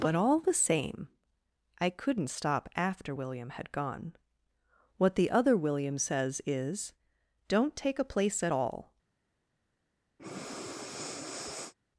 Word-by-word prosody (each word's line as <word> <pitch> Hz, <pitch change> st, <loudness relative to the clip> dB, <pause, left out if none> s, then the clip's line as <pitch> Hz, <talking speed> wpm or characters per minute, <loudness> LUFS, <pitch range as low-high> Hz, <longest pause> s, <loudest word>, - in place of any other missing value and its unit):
But 160 Hz, +1 st, +3 dB
all 260 Hz, -, +5 dB
the 370 Hz, +3 st, +2 dB
same, 360 Hz, -, +3 dB, 0.7 s
I 175 Hz, +1 st, +2 dB
couldn't 180 Hz, -, -1 dB
stop 145 Hz, -3 st, -1 dB
after 180 Hz, -4 st, -1 dB
William 130 Hz, -2 st, -7 dB
had -, -, -11 dB
gone. 145 Hz, +4 st, -5 dB, 0.8 s
What 190 Hz, 0 st, +4 dB
the 180 Hz, -3 st, +5 dB
other 245 Hz, +1 st, +6 dB
William 140 Hz, -4 st, -1 dB
says 135 Hz, -1 st, 0 dB
is, 145 Hz, +8 st, -3 dB, 0.6 s
don't 240 Hz, +10 st, +3 dB
take 275 Hz, 0 st, -2 dB
a 275 Hz, -, +2 dB
place 200 Hz, -3 st, +1 dB
at 170 Hz, -2 st, +1 dB
all. 130 Hz, -2 st, -2 dB
175 Hz, 115 wpm, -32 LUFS, 140-215 Hz, 0.8 s, other